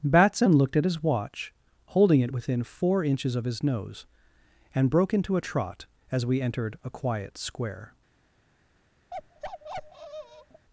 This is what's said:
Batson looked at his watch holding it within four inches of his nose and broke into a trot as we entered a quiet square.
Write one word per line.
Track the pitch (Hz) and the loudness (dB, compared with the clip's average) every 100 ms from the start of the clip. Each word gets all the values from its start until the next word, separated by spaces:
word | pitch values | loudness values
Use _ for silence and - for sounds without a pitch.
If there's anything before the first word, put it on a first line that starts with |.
Batson | 143 165 202 - 214 147 | 4 6 6 4 6 6
looked | 135 | 6
at | 151 | 2
his | 175 165 | 0 -2
watch | 156 117 104 - - _ _ _ | 0 -2 -4 -12 -16 _ _ _
holding | _ 185 202 147 | _ 2 6 6
it | 123 | 4
within | 131 - 123 | -4 -2 -2
four | 120 - 180 190 | -4 -2 0 2
inches | 151 135 135 | 0 0 -2
of | 120 | -2
his | 117 113 | -4 -2
nose | 143 120 95 101 - _ _ _ _ _ _ | -2 -2 -6 -14 -20 _ _ _ _ _ _
and | 131 131 | 0 2
broke | 156 190 | 4 2
into | 214 185 | 0 0
a | 185 | -4
trot | - 143 92 - - _ _ | -2 -6 -6 -10 -20 _ _
as | 131 | -4
we | 123 131 | 0 -2
entered | 123 120 110 110 | -2 -4 -8 -8
a | 127 | -14
quiet | - 127 110 98 - | -8 -6 -6 -8 -12
square. | - - 113 95 104 _ _ _ _ _ _ _ _ _ _ _ _ 719 _ _ 960 - 605 740 605 605 622 605 494 480 523 - _ | -14 -8 -8 -8 -18 _ _ _ _ _ _ _ _ _ _ _ _ -18 _ _ -16 -14 -12 -12 -14 -20 -16 -16 -16 -20 _ -20 _